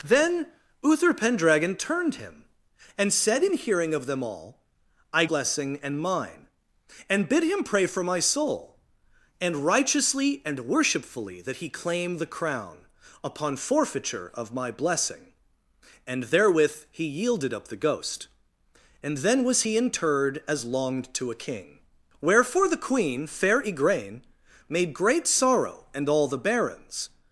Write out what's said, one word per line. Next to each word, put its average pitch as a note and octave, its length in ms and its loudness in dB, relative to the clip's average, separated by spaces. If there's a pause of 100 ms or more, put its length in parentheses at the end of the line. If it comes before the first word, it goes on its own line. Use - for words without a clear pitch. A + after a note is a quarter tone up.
Then D4+ 440 4 (360)
Uther D#4 300 4
Pendragon E3+ 640 4
turned E4 400 -2
him, F2 300 -18 (520)
and G3+ 160 2
said B3+ 300 2
in G4 100 2
hearing F3 400 -2
of C#3 120 -4
them C3 180 -4
all, G2 360 -10 (540)
I E3 120 4
blessing C#3+ 580 -2
and C#3+ 180 -4
mine, E3 480 -4 (600)
and G3 200 2
bid E4 140 4
him E4+ 220 0
pray F#3+ 220 2
for F#3 160 -4
my F3+ 180 0
soul, F#3 580 -2 (600)
and F3 160 -2
righteously C4+ 880 0
and C#3+ 160 -4
worshipfully A#2+ 800 -2
that C3 140 -8
he E3 120 -10
claim F3 500 -4
the D#3 80 -4
crown, A#2 520 -6 (440)
upon C#3+ 340 -4
forfeiture C3 760 -2
of A#2 200 -10
my B2+ 160 -4
blessing; C#3 600 -4 (760)
and B2+ 180 -4
therewith D#3+ 680 4
he D#3+ 140 -6
yielded D3+ 460 -2
up G#2 160 -8
the A2 80 -10
ghost, - 520 -4 (760)
and D3 160 -4
then A#3 240 2
was B3 200 2
he A3 140 0
interred D3+ 720 0
as C#3 180 -2
longed C3 500 -2
to B2 160 -4
a A2+ 40 -8
king. G2+ 440 -12 (420)
Wherefore A#3+ 480 4
the D#4+ 80 0
queen, D#3+ 500 0
fair G#3 340 2
Igraine, C3+ 600 0 (480)
made E3+ 240 0
great A#3 340 0
sorrow, A3 680 2
and C#3+ 160 -2
all D3 160 4
the C3 100 -4
barons. F#3 720 -2 (240)